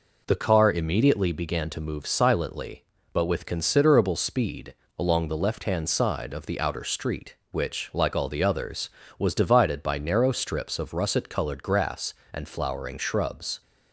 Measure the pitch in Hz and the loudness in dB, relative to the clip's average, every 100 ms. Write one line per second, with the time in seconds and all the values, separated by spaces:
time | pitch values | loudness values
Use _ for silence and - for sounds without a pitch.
0 | _ _ - - - 110 107 85 80 95 | _ _ -2 0 6 6 6 4 0 4
1 | 139 110 92 80 82 85 78 80 76 76 | 4 4 0 0 -2 -2 -4 -6 -6 -6
2 | - - 123 98 78 - 64 - _ _ | -6 2 2 2 -2 -6 -10 -12 _ _
3 | _ 90 87 85 - 85 - 147 147 135 | _ -2 0 -2 -2 -4 2 4 6 6
4 | 95 85 - 131 104 69 - - _ - | 4 -2 -2 -2 -2 -4 -12 -20 _ -2
5 | 87 82 82 78 95 - - 90 78 - | 2 2 2 0 -2 -2 -2 -2 -2 0
6 | 117 71 60 78 - 85 76 73 - - | 0 0 -6 -8 -6 -4 -4 -4 -6 -4
7 | 131 90 - _ _ 87 71 - - 82 | -4 -4 -8 _ _ -4 -2 -4 -6 0
8 | 78 82 69 73 95 76 57 - - - | 2 2 -2 0 0 0 -6 -8 -10 -12
9 | - - 98 - 90 123 90 73 73 73 | -20 -2 0 2 4 6 4 0 -2 -2
10 | 76 101 131 131 - 76 - - 76 82 | 0 2 2 0 -4 -4 -4 -6 -4 -2
11 | 101 123 - - 76 69 - 98 85 - | 0 -2 -2 -2 -2 -4 0 0 0 -4
12 | - - _ - - - 69 67 65 71 | -10 -12 _ -10 -8 -4 -4 -2 -6 -6
13 | - 107 78 - - - _ _ _ | -2 0 0 -2 -8 -10 _ _ _